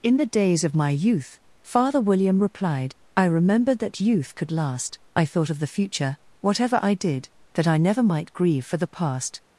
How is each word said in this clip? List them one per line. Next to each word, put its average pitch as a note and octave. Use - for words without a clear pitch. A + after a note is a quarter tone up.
"In A#3+
the D4+
days F#3
of D3+
my D3
youth," D3+
Father C4
William F#3+
replied, D3+
"I F#3+
remembered G3+
that -
youth G3
could D#3
last; C#3+
I E3
thought D#3
of D3+
the D3+
future, D3
whatever A3
I G3+
did, D3+
That D#3+
I D#3+
never G#3
might E3
grieve D#3+
for -
the E3+
past." C3